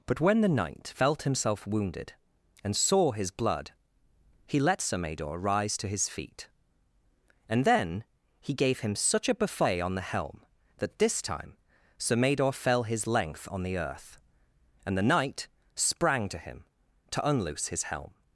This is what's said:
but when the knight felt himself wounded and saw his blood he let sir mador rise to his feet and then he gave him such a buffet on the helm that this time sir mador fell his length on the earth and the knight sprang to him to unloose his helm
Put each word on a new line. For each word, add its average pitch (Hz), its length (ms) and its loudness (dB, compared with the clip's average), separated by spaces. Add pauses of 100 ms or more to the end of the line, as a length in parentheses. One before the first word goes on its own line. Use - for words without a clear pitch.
but 127 160 -2
when 208 200 6
the 208 80 6
knight 98 460 0
felt 147 280 2
himself 117 440 0
wounded 101 460 -2 (500)
and 101 120 0
saw 190 360 4
his 104 200 -4
blood 85 400 -2 (760)
he - 140 0
let 170 220 2
sir - 160 -2
mador 80 420 -4
rise 101 380 0
to - 100 -6
his 95 220 -2
feet - 400 -10 (1000)
and 120 160 2
then 110 380 2 (360)
he - 140 -6
gave 131 260 2
him 104 160 -2
such - 340 0
a 240 60 2
buffet 127 460 0
on 92 140 0
the 92 140 -4
helm 85 320 -4 (360)
that - 220 -6
this 226 220 2
time - 360 -8 (400)
sir - 180 0
mador 135 360 2
fell 123 320 0
his 110 240 -2
length 95 440 -2
on 95 120 -4
the 92 140 -2
earth 71 400 -8 (680)
and 98 120 0
the 98 100 2
knight 143 400 0 (280)
sprang 135 540 0
to 90 80 -8
him 64 280 -14 (460)
to - 160 -2
unloose 104 400 0
his - 160 -4
helm - 300 -8 (220)